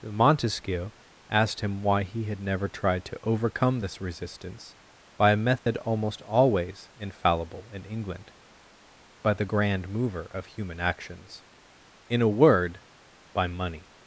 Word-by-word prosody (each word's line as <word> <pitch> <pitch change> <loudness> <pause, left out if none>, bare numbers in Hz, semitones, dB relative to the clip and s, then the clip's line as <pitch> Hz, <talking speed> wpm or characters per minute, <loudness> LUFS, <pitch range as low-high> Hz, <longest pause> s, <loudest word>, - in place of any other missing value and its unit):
Montesquieu 110 - +2 0.4
asked 110 0 +2
him 100 -1 -4
why 100 0 +3
he 110 +4 -6
had 105 -2 -6
never 100 0 -2
tried 90 -2 -1
to - - -10
overcome 115 +3 +1
this 95 -7 -6
resistance 90 -3 -10 0.4
by 105 0 +7
a - - +4
method 120 +1 +1
almost 110 -2 -3
always 105 -5 +2
infallible 90 -2 -2
in 100 -2 -11
England, 105 -3 -9 0.9
by 105 -1 +3
the 105 +1 -3
grand 100 -2 0
mover 100 -5 -3
of 95 +1 -9
human 90 -6 -10
actions 90 0 -5 0.6
in 120 0 +1
a 110 - +6
word, 105 - +6 0.5
by 90 -1 +1
money. 90 -3 -7
100 Hz, 135 wpm, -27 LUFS, 95-110 Hz, 0.9 s, by